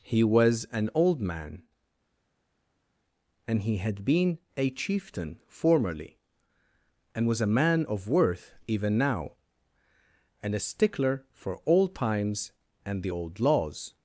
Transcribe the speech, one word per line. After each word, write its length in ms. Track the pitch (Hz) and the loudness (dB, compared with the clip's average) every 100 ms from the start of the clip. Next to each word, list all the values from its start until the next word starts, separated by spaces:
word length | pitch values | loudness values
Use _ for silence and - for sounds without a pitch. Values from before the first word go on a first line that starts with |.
He 220 | - 113 | 0 2
was 420 | 110 113 117 117 - | 6 6 6 4 -4
an 180 | 117 107 | -4 -2
old 280 | 151 175 156 | 2 2 2
man, 420 | 92 82 78 87 _ _ _ _ _ _ _ _ _ _ _ _ _ _ _ _ _ _ - | -2 -4 -8 -14 _ _ _ _ _ _ _ _ _ _ _ _ _ _ _ _ _ _ -2
and 160 | 113 | -2
he 160 | 104 104 | 0 -2
had 260 | 110 101 | -2 -4
been 340 | 104 165 180 160 _ - | 0 2 2 -2 _ -4
a 120 | 135 | -4
chieftain 720 | 131 - 196 - - 80 78 _ | -4 -4 -4 -4 -8 -8 -10 _
formerly, 720 | - 165 160 98 78 - _ _ _ _ _ _ _ _ _ _ | -2 2 4 2 -4 -10 _ _ _ _ _ _ _ _ _ _
and 140 | - 117 | -2 0
was 140 | 110 | 0
a 140 | 104 113 | 2 2
man 300 | 160 165 143 | 2 2 0
of 220 | 104 98 | -6 -2
worth 440 | 160 123 87 - - - | 2 2 -2 -12 -18 -6
even 300 | 107 104 107 | -2 0 0
now, 360 | 139 101 76 _ _ _ _ _ _ _ _ _ _ _ | 0 -2 -6 _ _ _ _ _ _ _ _ _ _ _
and 120 | 104 | -6
a 60 | 104 | -4
stickler 640 | - - 214 - 131 135 _ | -6 0 0 2 -2 -2 _
for 280 | _ - - - | _ -10 -6 2
old 280 | 175 190 | 2 2
times 580 | - 117 107 104 101 - _ _ _ | -2 -2 0 -2 -4 -10 _ _ _
and 180 | - 98 | -6 -4
the 80 | 92 | -4
old 300 | 87 85 101 | -4 -8 -2
laws. 540 | 123 147 80 - - _ | 0 2 -2 -8 -16 _